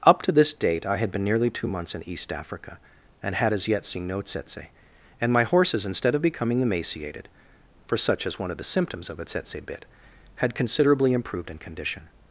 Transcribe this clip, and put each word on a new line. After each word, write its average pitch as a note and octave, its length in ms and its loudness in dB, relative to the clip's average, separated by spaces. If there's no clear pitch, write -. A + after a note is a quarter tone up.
Up F3+ 200 8
to - 80 0
this D3+ 240 6
date E2+ 280 0
I G2 140 0
had G2+ 140 0
been G2 120 -2
nearly A2+ 280 2
two - 160 -4
months F2 260 -4
in - 160 -8
East E2 240 -8
Africa, - 460 -10
and G2 140 -4
had A2 180 2
as G2+ 140 0
yet G#2 180 0
seen F2+ 220 -4
no F#2+ 160 -4
tsetse; - 340 -8
and A#2+ 120 0
my A#2+ 120 4
horses, C3 420 2
instead B2 300 0
of D3 80 0
becoming B2+ 380 0
emaciated E2 680 -4
for A#2 120 0
such - 280 0
is F#2 140 -4
one F#2 100 -4
of E2+ 80 -6
the - 60 -8
symptoms - 460 -2
of E2+ 100 -10
a E2+ 60 -8
tsetse - 400 -6
bit - 200 -12
had A#2+ 180 0
considerably C3+ 580 4
improved F#2 380 -4
in D#2 80 -12
condition. D#2 480 -10